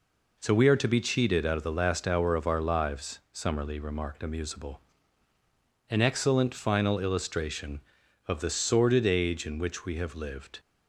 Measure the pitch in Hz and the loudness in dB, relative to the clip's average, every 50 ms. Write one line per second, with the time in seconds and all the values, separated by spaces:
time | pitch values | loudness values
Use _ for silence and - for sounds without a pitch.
0 | _ _ _ _ _ _ _ _ - - 107 110 127 139 139 135 - 113 117 120 | _ _ _ _ _ _ _ _ 0 2 4 6 8 6 6 4 4 2 2 2
1 | 110 - - 127 123 101 92 82 76 80 80 78 73 82 78 87 87 90 85 - | 0 0 0 0 2 2 2 2 2 2 -2 0 -2 -2 0 2 2 2 0 0
2 | - 95 90 87 87 87 85 82 78 82 80 80 80 80 82 82 78 73 71 71 | 0 0 0 2 2 2 0 0 0 0 0 0 0 0 0 0 0 -2 -4 -6
3 | - - - - _ _ _ - - 87 78 73 73 73 76 76 76 76 73 76 | -10 -14 -14 -16 _ _ _ -4 -4 -2 -2 -2 -4 -6 -6 -8 -6 -6 -6 -6
4 | 76 73 - - - 78 78 80 78 76 - - - 69 67 - _ _ _ _ | -6 -6 -8 -8 -8 -6 -6 -6 -6 -8 -10 -10 -12 -12 -12 -14 _ _ _ _
5 | _ _ _ _ _ _ _ _ _ _ _ _ _ _ _ _ _ _ 117 107 | _ _ _ _ _ _ _ _ _ _ _ _ _ _ _ _ _ _ 2 2
6 | 113 131 127 - - 139 131 131 127 123 - - - 110 104 104 104 101 104 95 | 2 2 2 0 0 2 4 4 2 0 -2 -4 -2 0 2 2 2 2 0 0
7 | 92 95 92 90 - - - 87 78 76 - - - 73 73 71 _ _ _ _ | 0 0 -2 -2 -2 -4 -4 -4 -4 -4 -6 -8 -8 -8 -10 -10 _ _ _ _
8 | _ _ _ _ _ - 90 78 87 78 - - - - 123 117 120 120 123 127 | _ _ _ _ _ -6 -4 -4 -4 -4 -4 -4 0 2 4 4 6 6 4 4
9 | 113 101 90 90 87 87 85 82 - 80 76 78 87 87 - - - 92 82 80 | 4 4 2 2 2 0 -2 -4 -6 -8 -6 -4 -4 -4 -4 -6 -8 -6 -4 -4
10 | 87 82 - 82 76 71 67 67 - - - - _ _ _ _ _ | -6 -6 -6 -8 -10 -10 -10 -12 -14 -16 -20 -20 _ _ _ _ _